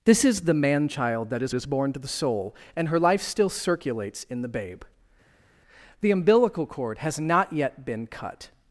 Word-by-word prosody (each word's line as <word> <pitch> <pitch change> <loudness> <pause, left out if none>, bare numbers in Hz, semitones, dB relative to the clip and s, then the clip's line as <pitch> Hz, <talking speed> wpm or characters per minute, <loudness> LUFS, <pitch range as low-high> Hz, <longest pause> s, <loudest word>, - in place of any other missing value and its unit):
This 225 +3 +8
is 235 -7 +4
the 170 -1 +3
man 145 -1 +3
child 115 -5 -2
that 125 0 -3
is 130 - -4
is 125 +1 -3
born 140 -1 -1
to 145 - -10
the 135 0 -12
soul, 105 -7 -2 0.2
and 165 -1 -1
her 165 +1 +2
life 180 +3 +4
still 195 +2 +1
circulates 135 - -3
in 125 -1 -7
the 125 - -6
babe. 95 -5 -8 1.2
The 210 -1 +3
umbilical 205 -2 +4
cord 120 -6 -7
has 155 0 -4
not 170 +3 +2
yet 140 -3 -3
been 115 -1 -6
cut. - - -12
145 Hz, 195 wpm, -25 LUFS, 125-175 Hz, 1.2 s, This